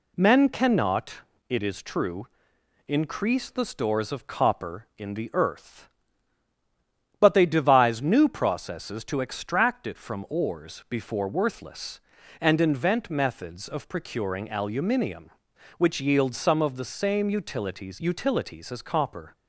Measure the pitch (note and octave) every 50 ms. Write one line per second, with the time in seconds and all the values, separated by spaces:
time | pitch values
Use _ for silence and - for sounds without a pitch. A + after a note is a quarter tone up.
0 | _ _ _ - F3+ G#3 A#3+ C4+ C#4 C4+ - - B3+ B3+ A#3 D#3+ G#2+ F#2+ F#2+ A2
1 | - - - - - _ _ _ _ _ B2+ A2 G2+ G2+ F#2 - - - - E3+
2 | B2 F2+ F2 F#2 B2 _ _ _ _ _ _ _ _ _ _ _ _ - D3 D3
3 | D#3+ C3+ - - G3+ A3 B3 C4 - - _ B3+ B3 - - - B2 G#2+ G#2+ G#2+
4 | G#2+ - C#3+ C3 _ - - - C3+ A#2 G#2 - - E2+ E2+ G#2 - _ _ -
5 | G#2 G2+ G2+ G#2+ A2+ A2+ - F#3 D#3+ F#2 D2+ - - - - - - _ _ _
6 | _ _ _ _ _ _ _ _ _ _ _ _ _ _ _ _ _ _ _ _
7 | _ _ _ _ G#3 G3+ - G3+ F3+ D#3+ C#3+ D#3+ C3+ C#3+ C3+ C3 A#2+ A#2 A#2 A2
8 | C3+ D3+ G3+ C#4 D#4 - - - C3+ G#2 F2+ E2+ - - F2 D#2+ - - G2+ A2
9 | - - D#3 C3+ B2+ - - - - - F3 F#3 A3 B3 A3+ _ - A#2 F2 -
10 | - - A2+ G2 G2 - D3+ E3+ D#3+ A2 F2 D#2 D2 E2 - - - _ B2 A2+
11 | G#2 - A2+ G2+ G2 F#2+ A2+ E3+ G#3 A3+ - - - D2 - - - - - -
12 | _ _ _ _ - - - - - D#3 D#3 D#3 E3+ D#3+ C#3+ B2+ C3 F3 A3 A#3
13 | - - D#3+ C#3+ C#3 B2+ - - F#2 E2+ E2+ F2 - - - C#3+ - _ - F3
14 | - - - B2 G#2 F#2+ F#2 F#2+ G#2+ G#2+ G#2+ G#2 G#2 G#2 G#2+ C3 D#3+ G3+ B3+ C4
15 | G#3 G#2+ E2+ E2+ E2 - _ _ _ _ _ _ - - - _ E3+ E3 - -
16 | C3+ C#3+ C#3+ C#3 C3+ C3 A2+ - - F3 D#3 D#3 D#3 D3 C3 B2+ B2 - - -
17 | - G3+ G3+ G#3 G#3 G3+ G3+ G#3 - - - B2+ G2+ F#2+ F#2 - G2 F#2+ F#2+ -
18 | D#3+ E3+ F3 - - C#4 B3 D#3 - - - D#2+ E2 - B2 A#2+ - - - D#3+
19 | C#3+ - - F2 D#2 D2+ _ _ _